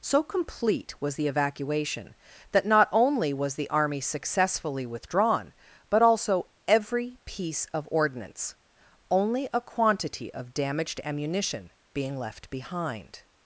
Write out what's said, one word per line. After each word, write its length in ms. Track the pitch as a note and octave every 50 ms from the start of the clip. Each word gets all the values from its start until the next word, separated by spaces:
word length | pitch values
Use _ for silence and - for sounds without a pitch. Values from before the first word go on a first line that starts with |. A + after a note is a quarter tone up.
So 220 | - - C#4 D4 D#4
complete 760 | - - F#4 E4+ - - - A#3 A3+ F#3 A#2+ - - - -
was 160 | D3 D3 C#3
the 120 | - D3
evacuation, 880 | C#3+ C3 D3 C#3+ C#3+ C#3 - C#3 C3+ D3+ D3+ D3+ - - A#2+ F#2+ - - _ _ - - - - -
that 140 | - G3 -
not 240 | G#3 A3 G#3+ G#3 -
only 420 | - A3 A#3+ C#4 D4 B3+ F3 C#3+ C#3+
was 220 | C3+ C#3+ C#3+ C#3
the 140 | - D3 -
army 320 | - D3+ D3+ D3 D3 C#3
successfully 840 | - - - C#3+ - - - G3 F#3 F#3 - - - D#3 C3+ C3+ B2+
withdrawn, 680 | A#2+ A#2 A#2+ - - - F#3 G#3+ A#3 G3+ B2+ F#2+ - _ _ _ - - - _ _
but 120 | G3+ A3
also 480 | A#3 A3+ A3+ G#3+ - - G3 F3+ - _ _ _ _
every 520 | - G3+ A3+ G#3 - A#3+ A#3+ A#3+ B3 B3 - _
piece 400 | - - - F#3 E3 D3+ - -
of 220 | - - D#3 D3 -
ordnance, 640 | D#3+ D#3+ D3+ D3 C3 B2 G2+ D#2+ - - - - - _ _ _ _ _ _ _ _ _ _ _
only 360 | F3+ F#3+ G3+ G#3+ A#3 B3+ C#4+ - -
a 80 | A#3+
quantity 720 | - - - - A3+ A3 G#3 G3 - D3+ - - A#2+ - -
of 200 | - B2 B2 -
damaged 460 | D3 C#3 C3+ C#3+ D#3 E3 - - - -
ammunition 680 | D3+ D3 D3 D3 D3+ E3+ G3 G3 - - A2 F#2 E2 _ _ _ _ _
being 240 | C#3+ C3+ C3+ C#3
left 320 | C3 A#2+ A2 - - - -
behind. 760 | - C3 C3 - F3+ F3 E3+ D3+ A#2+ G#2+ - - - - _ _ _ _ _